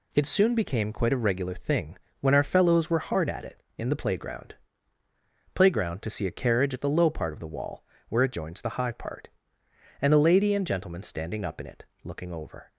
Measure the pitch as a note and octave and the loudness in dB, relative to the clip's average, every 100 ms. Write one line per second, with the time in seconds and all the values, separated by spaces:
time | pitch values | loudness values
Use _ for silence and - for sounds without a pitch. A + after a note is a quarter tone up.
0 | _ - C#3+ - A3+ A#3 - A#2+ G#2 - | _ -2 0 2 4 2 0 0 0 0
1 | A#2 C3 A2 F#2 F2+ F2+ - C3+ D2+ - | 0 2 2 0 -2 -4 -2 -2 -2 -14
2 | _ _ C#3 C#3+ C3+ F#3 F3 E3+ D#3 E3 | _ _ 2 4 4 4 4 4 2 -2
3 | - G3+ D#3 E2 - - _ - A#2+ C#3+ | 0 0 0 -4 -10 -16 _ -6 -2 0
4 | A#2 F#2+ - A#1 - - _ _ _ _ | 0 -2 -4 -8 -12 -20 _ _ _ _
5 | _ _ _ _ _ - C3+ A#2+ F2 F2 | _ _ _ _ _ 2 4 4 -2 -4
6 | A2 - F#2+ - B2 A#2 C#3 C3 C#3+ D3+ | -8 -4 -4 -2 0 2 0 -2 -2 2
7 | E3+ - E2 D2+ D#2+ D2+ G1+ G1+ _ _ | 2 0 -6 -6 -10 -8 -8 -10 _ _
8 | _ A#2 C3 F2 D#2 F2 A#2 - B2 - | _ 0 0 -2 -8 -6 -6 -4 -6 -6
9 | - - - _ _ _ _ _ - - | -10 -10 -16 _ _ _ _ _ -20 -2
10 | C#3+ D3+ D#3 F#3 G#3 G3+ F#3+ F#2+ F#2 E2+ | 4 6 6 4 4 0 0 -2 -4 -8
11 | G#2 - E2 G#2+ F2+ - C#2+ - - _ | -6 -6 -4 -4 -4 -6 -12 -12 -20 _
12 | - E2+ F2+ E2+ D2+ - - | -12 -10 -8 -8 -10 -14 -18